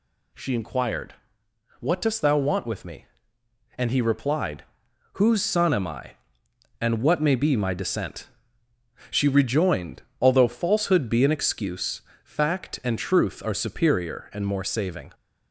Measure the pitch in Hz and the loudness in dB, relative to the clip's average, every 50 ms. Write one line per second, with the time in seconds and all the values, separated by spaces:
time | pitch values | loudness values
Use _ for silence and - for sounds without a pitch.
0 | _ _ _ _ _ _ _ - - 135 127 117 110 - - 127 127 117 90 76 | _ _ _ _ _ _ _ -8 -4 -2 -2 -2 -2 -2 -4 -2 -2 0 -2 -4
1 | - - - _ _ _ _ _ _ _ _ _ _ _ _ _ - - 247 185 | -6 -10 -16 _ _ _ _ _ _ _ _ _ _ _ _ _ -2 -2 -2 0
2 | - 226 214 - - 147 147 147 135 139 175 202 - 117 110 - - 90 78 62 | 0 -4 -2 2 2 2 2 4 2 0 0 -2 -2 -4 -6 -6 -8 -12 -12 -12
3 | - _ _ _ _ _ _ _ _ _ _ _ _ _ _ - 127 117 120 131 | -16 _ _ _ _ _ _ _ _ _ _ _ _ _ _ -4 -2 0 0 2
4 | 113 113 110 - - 139 151 151 107 80 76 73 - _ _ _ _ _ _ _ | 2 2 0 0 -2 -2 -2 -2 -4 -6 -6 -10 -14 _ _ _ _ _ _ _
5 | _ _ _ - 202 233 226 202 - - - 175 175 165 135 104 95 85 76 62 | _ _ _ 2 2 4 4 2 -2 -2 0 2 2 2 2 0 -2 -4 -6 -8
6 | - - - _ _ _ _ _ _ _ _ _ _ _ _ _ 117 117 117 110 | -12 -14 -20 _ _ _ _ _ _ _ _ _ _ _ _ _ -2 -2 0 2
7 | 117 147 175 156 151 147 135 120 135 156 139 107 101 95 92 90 92 - - 107 | 2 2 2 4 4 2 2 4 2 2 2 2 2 0 -2 -2 -4 -4 -4 -4
8 | 95 78 - - - - _ _ _ _ _ _ _ _ _ _ _ _ _ - | -6 -6 -8 -12 -18 -18 _ _ _ _ _ _ _ _ _ _ _ _ _ -20
9 | - - - - 147 143 131 139 135 117 120 147 180 190 151 95 87 82 65 - | -16 -6 -2 0 0 4 4 4 4 4 2 2 4 4 2 0 -2 -8 -12 -14
10 | - _ _ _ 123 131 127 131 127 117 - - - 170 208 214 - - 190 175 | -20 _ _ _ 4 6 6 6 4 4 2 -4 0 2 2 0 2 2 2 2
11 | 135 113 120 117 127 143 156 147 - - - - 107 90 90 95 - - - - | 2 2 2 2 2 2 2 0 -2 -4 -4 -4 -6 -6 -6 -6 -8 -8 -8 -10
12 | _ _ - _ _ _ - - 151 151 180 185 - - - - - 123 117 - | _ _ -20 _ _ _ -4 -2 -2 -2 -2 -6 -8 -12 -14 -6 -4 -4 -4 -2
13 | - - 185 180 123 95 - - - 110 101 - - 110 - - 165 160 123 92 | -2 2 2 4 4 2 -2 -6 -6 -4 -4 -4 -4 -6 -2 0 2 2 2 2
14 | 87 80 67 - - - - 104 101 98 101 95 92 - - 113 101 92 85 80 | -2 -4 -8 -10 -12 -10 -6 -4 -2 -2 -2 -2 -4 -4 -4 -2 -4 -4 -6 -8
15 | 73 90 - _ _ _ _ _ _ _ | -14 -14 -20 _ _ _ _ _ _ _